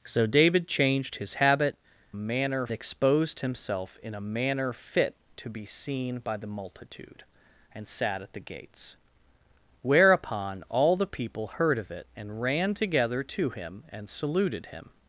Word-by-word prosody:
So 115 Hz, -1 st, +3 dB
David 170 Hz, +9 st, +5 dB
changed 135 Hz, -4 st, +1 dB
his 100 Hz, -, -2 dB
habit, 140 Hz, +1 st, +4 dB, 0.4 s
manner 125 Hz, +5 st, -2 dB
exposed 140 Hz, +7 st, +1 dB
himself 100 Hz, -7 st, -3 dB
in 110 Hz, -2 st, -9 dB
a 100 Hz, -, -9 dB
manner 125 Hz, +5 st, -2 dB
fit -, -, -1 dB, 0.2 s
to -, -, -10 dB
be 110 Hz, -2 st, -11 dB
seen 125 Hz, +2 st, -4 dB
by 110 Hz, -2 st, -5 dB
the 105 Hz, 0 st, -10 dB
multitude, 100 Hz, -3 st, -13 dB, 0.5 s
and 105 Hz, 0 st, -12 dB
sat -, -, -1 dB
at -, -, -16 dB
the -, -, -10 dB
gates; -, -, -8 dB, 0.9 s
whereupon 120 Hz, -, +4 dB
all 150 Hz, +9 st, +4 dB
the 200 Hz, +1 st, 0 dB
people 110 Hz, -, -7 dB
heard 155 Hz, -, +1 dB
of 105 Hz, -6 st, -7 dB
it, 85 Hz, -, -12 dB
and 110 Hz, 0 st, -10 dB
ran 165 Hz, +11 st, +1 dB
together 140 Hz, -, 0 dB
to 135 Hz, -, -2 dB
him, 90 Hz, 0 st, -11 dB
and 105 Hz, -1 st, -12 dB
saluted 175 Hz, -, -1 dB
him. -, -, -15 dB
125 Hz, 150 wpm, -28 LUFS, 105-145 Hz, 0.9 s, David